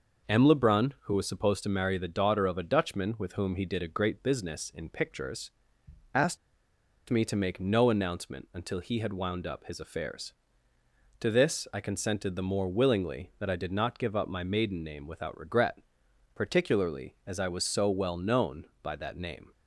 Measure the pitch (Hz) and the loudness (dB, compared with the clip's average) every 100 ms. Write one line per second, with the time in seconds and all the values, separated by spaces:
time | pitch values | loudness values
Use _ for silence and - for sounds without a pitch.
0 | _ _ - 107 139 151 117 104 135 - | _ _ 0 6 8 8 6 4 2 -2
1 | - 98 - 95 104 98 104 98 95 92 | -2 -2 0 0 2 2 0 0 0 -2
2 | 90 92 101 107 95 87 85 143 - 98 | -2 2 2 4 2 0 0 0 0 -2
3 | 95 113 95 - 95 92 92 92 85 - | -2 -2 -4 -2 -2 0 -2 -4 -4 0
4 | 107 98 123 135 87 76 - - 80 - | 0 0 -2 -2 -4 -8 -12 -12 -12 -6
5 | 160 - 67 - - _ _ _ - - | -6 -4 -10 -10 -14 _ _ _ -20 -20
6 | - - 175 - _ _ _ _ _ _ | -4 0 0 -2 _ _ _ _ _ _
7 | - 117 110 101 92 - 95 113 123 104 | -2 0 0 0 -2 -2 2 4 6 4
8 | 92 87 - 67 - 90 - 92 - 117 | 0 -4 -8 -14 -12 -12 -6 -8 -2 -2
9 | 107 92 92 90 87 - - 90 - 82 | -2 -4 -4 -4 -8 -10 -10 -12 -8 -6
10 | 67 - - _ _ _ _ _ _ _ | -6 -8 -16 _ _ _ _ _ _ _
11 | _ _ 117 113 151 - - 107 - 98 | _ _ 2 4 4 2 -8 -8 -4 -2
12 | 110 107 98 90 92 98 92 95 135 107 | -2 -2 -2 -4 -2 0 0 4 4 4
13 | 87 67 95 _ 98 90 90 98 117 - | 0 -4 -10 _ -4 -2 -2 0 0 -2
14 | 117 104 - 90 90 107 110 90 78 73 | -2 -2 -2 -4 -2 0 0 -2 -6 -10
15 | 71 82 78 - 82 117 113 - _ _ | -12 -8 -8 -10 0 2 2 -2 _ _
16 | _ _ _ - 104 175 175 107 90 69 | _ _ _ -6 2 2 4 2 2 -2
17 | 64 _ - 92 92 90 - - 101 95 | -10 _ -10 -4 -4 -2 -2 2 2 2
18 | 92 87 95 127 87 71 - _ 76 76 | -2 -2 0 2 2 -4 -16 _ -10 -8
19 | 76 78 87 64 50 _ | -8 -8 -10 -10 -18 _